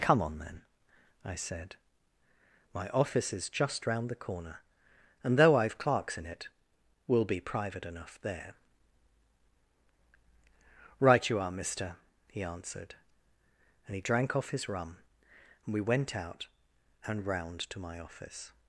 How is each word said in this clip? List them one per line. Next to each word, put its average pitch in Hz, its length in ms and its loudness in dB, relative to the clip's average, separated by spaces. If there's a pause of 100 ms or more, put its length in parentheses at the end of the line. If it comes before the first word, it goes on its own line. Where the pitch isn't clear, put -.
"Come 135 200 6
on 76 180 -4
then," 76 240 -12 (600)
I 95 120 -6
said. 87 400 -8 (960)
"My 92 160 -4
office - 440 2
is 92 180 -6
just - 340 -2
round 117 240 0
the 120 140 -8
corner, 85 380 -6 (640)
and 123 140 4
though 156 180 10
I've 110 220 2
clerks - 400 0
in 80 80 -10
it, - 240 -12 (560)
we'll 117 200 4
be 95 140 0
private 101 460 -4
enough 85 360 -12
there." 92 340 -8 (2500)
"Right 127 300 8
you 110 100 2
are, 92 120 -2
mister," 92 460 -6 (340)
he 104 100 -6
answered, 90 540 -8 (920)
and 104 80 -6
he 98 80 -6
drank 123 340 0
off - 160 -2
his - 180 -6
rum 87 300 -6 (680)
and 110 80 -4
we 104 80 2
went 123 340 0
out 87 320 -8 (580)
and 107 200 -4
round 87 340 -2
to - 200 -10
my 85 200 -10
office. - 540 -16 (140)